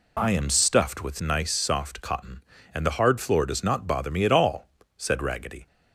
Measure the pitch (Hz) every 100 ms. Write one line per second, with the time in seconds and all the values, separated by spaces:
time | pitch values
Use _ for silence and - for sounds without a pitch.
0 | _ - 113 90 71 - - 123 - -
1 | 69 - 78 76 80 - - 71 71 -
2 | - - - 64 _ - - - 80 -
3 | 117 127 - 85 69 69 98 135 101 67
4 | 73 82 104 143 165 - _ _ _ _
5 | - - 69 60 62 - - _ _